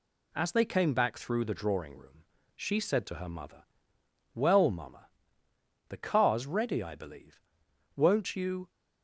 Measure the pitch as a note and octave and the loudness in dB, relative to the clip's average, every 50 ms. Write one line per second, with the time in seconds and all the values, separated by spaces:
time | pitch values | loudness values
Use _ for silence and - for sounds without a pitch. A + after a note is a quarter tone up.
0 | _ _ _ _ _ _ _ D3+ E3 E3+ - A3+ A3+ - - F#3 F3+ D#3 B2 B2+ | _ _ _ _ _ _ _ -4 -4 0 2 2 2 4 2 2 2 4 4 2
1 | A#2+ A#2+ - - - - A#2+ A#2+ A#2 G#2+ G2 - G2+ G#2 G2+ F#2 D#2+ D2 C#2 - | 0 0 -2 -8 -4 -2 0 0 0 -2 -4 -2 0 0 0 0 -2 -6 -12 -16
2 | C2 C2+ C#2+ D#2 - _ _ _ _ _ _ - - - G3+ G#3+ - - D3 B2+ | -18 -20 -20 -20 -20 _ _ _ _ _ _ -12 -4 -2 -2 -2 -2 0 -2 -2
3 | G#2 - F2+ D#2+ F2+ F2+ E2+ D#2+ C#2+ D2 - - _ _ _ _ _ _ _ _ | -2 -2 -8 -8 -6 -8 -8 -8 -10 -12 -14 -20 _ _ _ _ _ _ _ _
4 | _ _ _ _ _ _ _ A#2 C3 D#3+ F#3+ G3+ F3+ C3 F#2+ E2 D2+ C2 C2 - | _ _ _ _ _ _ _ 0 2 4 6 6 4 4 0 -4 -8 -12 -16 -20
5 | - _ _ _ _ _ _ _ _ _ _ _ _ _ _ _ _ _ - - | -20 _ _ _ _ _ _ _ _ _ _ _ _ _ _ _ _ _ -12 -10
6 | - - - G#3+ G#3+ C#3+ A2 A#2 C3 C#3 D#3+ G#3 A#3 A3+ F#3 B2 F#2 E2 D#2 D2 | -8 0 4 4 4 4 4 0 -2 -2 -2 -2 -2 0 -2 -2 -2 -4 -8 -10
7 | D#2 D2 D2+ C#2+ D2 D#2+ - _ _ _ _ _ _ _ _ _ _ _ _ - | -12 -12 -14 -16 -18 -20 -20 _ _ _ _ _ _ _ _ _ _ _ _ 2
8 | C#3 F3 G3+ A3 G3 - - F#3+ F#3 F#3 F#3 F#3 F3+ _ _ _ _ _ _ _ | 4 4 4 2 0 -4 -6 -4 -4 -4 -4 -6 -8 _ _ _ _ _ _ _